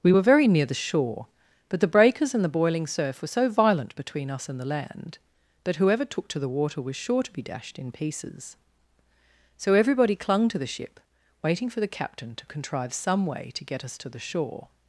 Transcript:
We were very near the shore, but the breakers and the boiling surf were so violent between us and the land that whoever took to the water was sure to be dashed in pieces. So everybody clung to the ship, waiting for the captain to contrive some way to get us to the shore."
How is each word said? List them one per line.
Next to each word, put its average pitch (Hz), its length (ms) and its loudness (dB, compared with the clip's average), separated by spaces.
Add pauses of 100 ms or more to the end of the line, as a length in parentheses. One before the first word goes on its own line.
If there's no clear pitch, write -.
We 180 100 8
were 190 100 6
very 269 260 6
near 156 180 6
the 131 80 -6
shore, 117 540 -2 (400)
but 170 140 -2
the 196 60 4
breakers 240 460 6
and 220 80 2
the 160 140 0
boiling 165 300 0
surf 143 340 -4
were 156 80 -8
so 247 220 0
violent 208 460 2
between 139 340 -8
us 139 180 -8
and 131 100 -8
the 127 100 -6
land 147 500 -8 (460)
that 175 120 -2
whoever 202 300 2
took - 240 -8
to 151 100 -6
the 139 80 -4
water 143 320 -4
was 135 160 -8
sure 247 260 -2
to - 100 -8
be - 100 -10
dashed - 360 -12
in 127 140 -10
pieces. - 640 -10 (1040)
So 196 160 2
everybody 220 420 4
clung 208 320 2
to 202 100 -2
the 135 80 -4
ship, - 360 -12 (420)
waiting 175 240 0
for 233 140 -4
the 202 60 -2
captain - 480 -10
to - 100 -18
contrive 131 480 -6
some 190 320 0
way 127 280 -8
to - 120 -12
get 131 180 -8
us - 140 -12
to 135 120 -12
the 123 100 -14
shore." - 500 -8 (180)